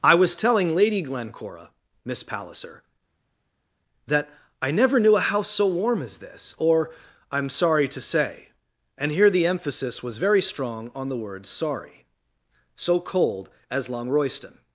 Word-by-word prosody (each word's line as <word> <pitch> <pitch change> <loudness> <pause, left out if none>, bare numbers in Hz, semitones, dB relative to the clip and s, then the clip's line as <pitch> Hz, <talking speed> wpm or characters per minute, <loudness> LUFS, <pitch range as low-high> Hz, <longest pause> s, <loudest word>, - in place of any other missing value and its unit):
"I - - +9
was 175 0 +5
telling 205 -6 +2
Lady 205 +2 +3
Glencora, 130 -7 -10 0.3
Miss - - -2
Palliser, - - -10 1.2
that 150 0 0 0.3
I 130 - 0
never 255 - +4
knew 215 -1 +6
a - - +2
house 205 +2 0
so 205 -1 +3
warm 200 +6 0
as - - -6
this, - - -10
or, 160 0 +2 0.4
I'm 140 -1 -2
sorry 155 0 +3
to - - -3
say," - - 0 0.5
and 145 +1 -2
here 205 +5 +6
the 180 -3 +3
emphasis 145 -9 -1
was 120 -3 -7
very 200 - +3
strong 120 -8 -3
on 135 0 -6
the 130 - -4
word 100 -4 -9
sorry, 95 - -6 0.7
"so 175 0 +1
cold 175 - -2 0.2
as 130 -1 -2
Longroyston." 125 +3 -2
160 Hz, 150 wpm, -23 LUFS, 130-195 Hz, 1.2 s, I